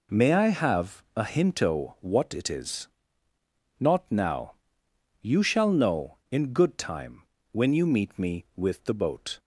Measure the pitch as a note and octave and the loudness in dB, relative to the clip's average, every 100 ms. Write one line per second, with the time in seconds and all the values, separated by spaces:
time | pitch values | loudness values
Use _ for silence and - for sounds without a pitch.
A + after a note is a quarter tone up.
0 | _ G#2 B2+ F3+ A3 F3+ D3+ F2+ F2+ - | _ 2 4 4 2 0 0 0 -2 -10
1 | _ - G#2+ D3 F#3 - F#2+ D2+ C2 - | _ -6 -4 0 0 2 0 0 -6 -10
2 | F#2 A2 C#3+ D2 - C#2+ B1 - - _ | -2 0 0 -8 -6 -8 -8 -12 -14 _
3 | _ _ _ _ _ _ _ _ C#3+ F3+ | _ _ _ _ _ _ _ _ 0 0
4 | _ G#2 F2+ C#2 A#1 _ _ _ _ _ | _ -2 0 -2 -8 _ _ _ _ _
5 | _ _ G#2+ D#3+ G3+ A3+ G#3+ F3 A2+ D#2+ | _ _ 0 0 2 2 2 4 2 0
6 | C#2 - _ C3+ C#3+ B2 F3+ - - D#2+ | -6 -16 _ -4 -2 2 2 0 -8 -8
7 | B1 B1 _ _ _ G#2+ B2+ D3+ F3 A#2+ | -10 -18 _ _ _ 0 2 4 2 2
8 | G2 - F2+ F2 - - F#2+ - - A2 | 0 -2 -4 -4 -8 -2 -2 -2 -6 -2
9 | E2 B1+ - - | -2 -2 -12 -12